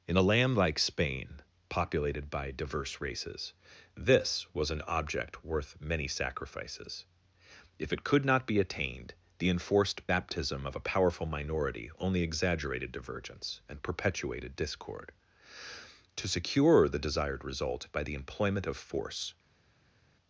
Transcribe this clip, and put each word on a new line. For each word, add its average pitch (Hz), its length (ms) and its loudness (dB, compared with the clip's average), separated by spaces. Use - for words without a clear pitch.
In 87 100 4
a 95 40 8
land 117 360 6
like 85 220 4
Spain, 71 600 -2
populated 73 600 0
by 71 220 -6
diverse 71 480 -6
races, - 540 -8
this - 580 4
was 76 180 0
an 78 100 -4
object 78 640 -4
worth 78 340 -4
many 76 280 -4
sacrifices; - 960 -8
if 78 160 -4
it - 100 -4
could 143 220 4
not 131 220 2
be 104 100 4
attained, 65 560 -2
the 85 100 0
enforced 98 600 2
baptism 76 600 -2
of 67 80 -4
a 71 120 -10
powerful 90 400 4
minority 73 760 -2
only 90 240 2
exaggerated 78 720 -2
divergence - 760 -10
and 73 160 -12
perpetuated - 720 -2
discord. - 560 -6
To - 140 -4
secure 139 580 6
the 69 120 0
desired 73 440 -2
result 65 480 -4
by 76 120 -2
the 76 120 -6
employment 95 520 -2
of 73 100 -4
force - 560 -6